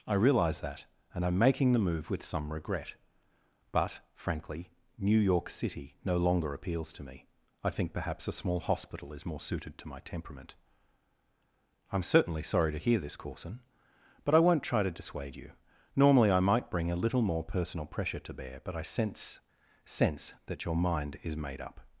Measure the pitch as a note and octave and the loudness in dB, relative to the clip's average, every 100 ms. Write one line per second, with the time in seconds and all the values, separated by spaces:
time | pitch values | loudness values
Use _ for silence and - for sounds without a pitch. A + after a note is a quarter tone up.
0 | - G2+ A#2+ B2 E2 D#2+ D2 C#2+ - _ | 2 4 6 6 2 0 -6 -8 -16 _
1 | _ F2+ F2+ F2+ A#2+ C3+ C3 A#2+ F#2 E2 | _ -2 0 4 4 4 2 4 2 -2
2 | D2 F#2 - D#2+ D2+ D#2 D#2+ F2 - - | -2 -6 -4 -4 -4 -6 -4 -6 -6 -16
3 | _ _ _ _ _ _ _ E2+ E2+ - | _ _ _ _ _ _ _ 0 0 -6
4 | _ - - D#2+ - D#2+ F2+ _ _ - | _ -8 -4 -4 -4 -10 -10 _ _ -4
5 | G2 A2 G2+ F2+ - - G#2+ - C#2 _ | 2 4 4 2 0 -6 -4 -6 -12 _
6 | F#2 F2+ F2 F2+ D#2 C#2 F2+ E2 D#2+ - | -2 2 4 2 0 -4 -6 -6 -6 -10
7 | C#2 C2+ _ _ _ _ F#2 - F2 G2+ | -12 -16 _ _ _ _ -4 -2 -2 -2
8 | F2 D#2+ - - F#2 F2 - F#2 - - | -6 -4 -4 -4 -2 -2 0 -2 -2 -10
9 | C#2+ D2+ E2+ D2+ - D#2+ - - D#2+ C2+ | -10 -8 -6 -6 -4 -6 -6 -12 -12 -12
10 | - E2+ - C#2 C2 - _ _ _ _ | -8 -10 -8 -14 -16 -20 _ _ _ _
11 | _ _ _ _ _ _ _ _ _ F#2+ | _ _ _ _ _ _ _ _ _ -4
12 | - D#3+ - D#2+ - F#2+ D#2+ D2+ B2 A2+ | 4 4 4 -4 0 2 2 0 2 2
13 | D2 - D2 C#2 E2+ A#2 _ _ _ _ | 0 -10 -10 -10 -10 -12 _ _ _ _
14 | _ _ - D#3+ E3+ E3 - A#2 G2 F2 | _ _ 2 6 6 4 2 0 0 -2
15 | - D2 C#2 C2+ - - _ _ _ - | -8 -8 -8 -10 -16 -20 _ _ _ 4
16 | C#3+ C3+ G#2+ F#2 F#2+ A2+ - F2 E2+ F2 | 8 8 8 6 6 2 0 -2 0 0
17 | A2 B2+ G#2+ E2 D#2 F#2+ E2+ E2 D2+ - | 0 2 0 0 -2 -2 -2 -4 -6 -4
18 | F#2+ - - C#2 C2 C2 - E2 E2 - | -4 -6 -10 -10 -10 -10 -8 -6 -4 -2
19 | A2 - - - _ _ _ _ - - | -2 -2 -4 -4 _ _ _ _ -6 0
20 | G#2+ D2+ - - - E2+ F2 E2 F2+ E2 | 0 0 -8 -10 -10 -6 -2 0 2 0
21 | D2 C#2+ E2 D#2 D2 C2+ B1 - - _ | -2 -6 -6 -6 -6 -8 -10 -12 -20 _